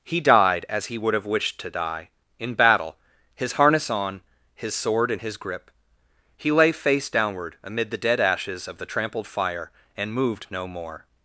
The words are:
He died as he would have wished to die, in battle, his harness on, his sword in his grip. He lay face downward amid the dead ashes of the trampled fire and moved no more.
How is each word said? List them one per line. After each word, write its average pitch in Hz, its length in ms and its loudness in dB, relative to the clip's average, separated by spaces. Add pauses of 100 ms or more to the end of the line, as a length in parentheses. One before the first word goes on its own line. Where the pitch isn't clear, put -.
He 170 160 -4
died 101 480 6
as 104 200 -6
he 117 100 -8
would 107 160 0
have 104 120 -2
wished 104 340 -2
to 92 100 -10
die, 82 400 -6 (300)
in 120 140 -6
battle, 107 440 4 (380)
his 127 180 -4
harness 147 360 4
on, 98 320 -4 (340)
his 110 200 -8
sword 117 360 0
in 104 100 -4
his 110 180 -8
grip. 90 340 -10 (680)
He 151 140 -2
lay 160 220 6
face 139 360 0
downward 95 540 -2
amid 110 280 -4
the 110 80 -6
dead 117 220 0
ashes 92 480 0
of 90 100 -12
the 90 80 -10
trampled 110 400 -6
fire 87 440 -4 (260)
and 104 160 -6
moved 120 380 -2
no 92 180 -6
more. 85 380 -10 (180)